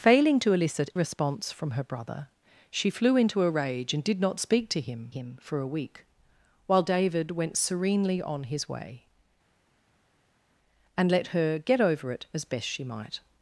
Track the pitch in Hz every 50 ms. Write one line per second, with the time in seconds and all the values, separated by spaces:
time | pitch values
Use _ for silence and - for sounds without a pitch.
0 | - 226 240 277 294 311 285 254 - 214 190 180 170 156 - - 147 - _ 185
1 | 170 - - - 151 143 143 - - - - - 120 117 113 135 131 - 131 120
2 | 117 - 117 - 143 _ _ _ _ _ _ _ _ _ - - - 202 - -
3 | 226 247 262 254 233 214 - 202 180 175 156 156 139 135 127 123 127 - - 151
4 | 143 202 220 185 196 185 - - - _ 220 240 226 - - 165 120 117 120 113
5 | 113 120 120 131 123 123 127 127 - - 156 143 135 131 147 160 131 - _ -
6 | _ _ _ _ _ _ _ _ _ _ _ _ _ - 190 190 170 196 185 180
7 | 190 185 165 170 160 156 175 170 165 - - - - - 185 175 185 196 202 202
8 | 196 190 185 180 - - 151 143 139 113 147 147 - - 135 123 113 90 123 123
9 | _ _ _ _ _ _ _ _ _ _ _ _ _ _ _ _ _ _ _ _
10 | _ _ _ _ _ _ _ _ _ _ _ _ _ _ _ _ _ _ _ -
11 | 185 180 185 180 - - - 175 160 156 156 160 - - 254 254 226 175 156 143
12 | - 127 123 - - _ - 160 - _ 131 117 - - - - 139 127 117 107
13 | 107 - - - _ _ _ _